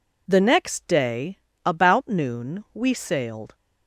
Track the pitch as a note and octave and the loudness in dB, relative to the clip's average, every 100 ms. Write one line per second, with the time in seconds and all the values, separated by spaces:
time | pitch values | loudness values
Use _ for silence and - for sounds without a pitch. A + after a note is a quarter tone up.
0 | _ _ - F#3+ G3+ E4+ - - - D#3+ | _ _ 2 4 4 2 0 -12 0 0
1 | B2 A#2 D#3 G3 _ _ - E3 F3+ G#3+ | 0 -4 -8 -12 _ _ -4 2 4 4
2 | - F#3+ C3+ A#2+ A#2+ F3+ - G#3 C4 B3 | 0 -2 -2 -6 -8 -10 -14 -4 -2 -2
3 | - D#3 A#2 A2 G#2+ _ _ _ | -4 -6 -6 -10 -16 _ _ _